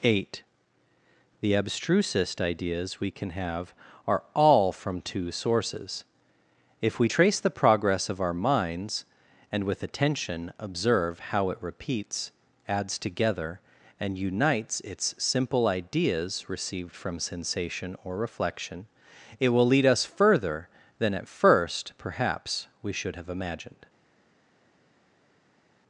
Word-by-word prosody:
Eight, 110 -6 +2 1.0
The 105 - +2
abstrusest 105 - +1
Ideas 85 +1 -3
we 100 -1 -3
can 100 0 -8
have 90 -1 -5 0.4
are - - +2
all 145 -11 +8
from 90 +2 -6
two 90 -1 -5
Sources. 115 +2 -2 0.8
If 110 -1 0
we 120 - +5
trace 170 - +5
the 195 - +2
progress 100 - +4
of 100 -2 -5
our 90 -2 0
minds, 100 -2 0 0.4
and 105 -1 -1
with 95 -2 -3
attention 95 - -2
observe 95 -3 +1
how 100 -3 +1
it - - -6
repeats, 105 +6 -5 0.4
adds 100 -1 -1
together, 95 -4 -2 0.4
and 100 -1 -4
unites 105 +7 +1
its - - -3
simple 125 -2 +2
ideas 90 - -1
received 90 -3 -6
from 90 -3 -7
sensation 90 +2 -4
or 90 0 -6
reflection, 110 -4 -5 0.5
it 130 - +5
will 120 0 +6
lead 135 +2 +6
us 125 -4 +6
further 165 - +3 0.3
than - - +2
at - - -5
first - - +4
perhaps - - -3 0.2
we - - -3
should - - -4
have 90 0 -13
imagined. 90 -2 -8
95 Hz, 120 wpm, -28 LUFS, 90-115 Hz, 1.0 s, all